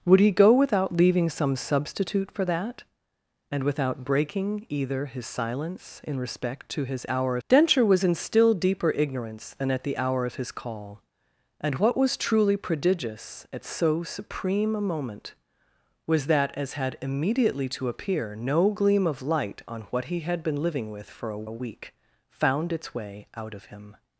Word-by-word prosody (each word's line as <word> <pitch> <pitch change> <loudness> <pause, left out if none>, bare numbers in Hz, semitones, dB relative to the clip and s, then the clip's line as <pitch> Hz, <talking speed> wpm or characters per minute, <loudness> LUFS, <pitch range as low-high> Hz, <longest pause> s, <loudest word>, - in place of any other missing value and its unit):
Would 185 +2 +8
he 210 +1 +7
go 200 +3 +9
without 225 -8 +3
leaving 175 0 +4
some 145 -3 -1
substitute 185 +9 -2
for 195 - -2
that? 180 +7 -3 0.7
and 140 -2 -2
without 135 -3 -1
breaking, 195 - -1
either, 135 -1 -3
his 125 -2 -9
silence 130 +12 -6
in 145 -3 -5
respect 125 +1 -6
to 145 - -3
his 130 -2 -6
hour? 130 -1 0
Densher 275 -1 +7
was 195 -3 +4
in 175 -2 +4
still 225 +6 +4
deeper 185 -3 +1
ignorance 120 -7 -4
than 135 -1 -2
at 130 0 -1
the 140 - -4
hour 130 -1 0
of - - -10
his 130 - -5
call, 105 -4 -10 0.6
and 150 -1 -2
what 225 +5 +3
was 265 0 +3
truly 215 -3 +3
prodigious 165 - -3
at - - -9
so 160 +1 0
supreme 200 +3 -2
a 210 - -3
moment 150 - -5 0.7
was 160 -3 +1
that 140 -4 +2
as 140 -1 -5
had 130 -2 -4
immediately 140 - 0
to 130 -1 -4
appear 120 - -3
no 145 - +2
gleam 200 -3 +3
of 135 -5 -4
light 145 -8 -2
on 115 -3 -10
what 125 0 -2
he 175 +6 -4
had 170 0 -3
been 150 -2 -2
living 140 -11 -3
with 105 0 -12
for 110 -2 -7
a 105 +1 -8
a 110 +1 -9
week 120 -3 -9 0.3
found 155 +6 0
its 165 -5 -7
way 105 -3 -9
out 110 -1 -8
of 100 - -13
him. 105 0 -17
145 Hz, 175 wpm, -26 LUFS, 125-190 Hz, 0.7 s, go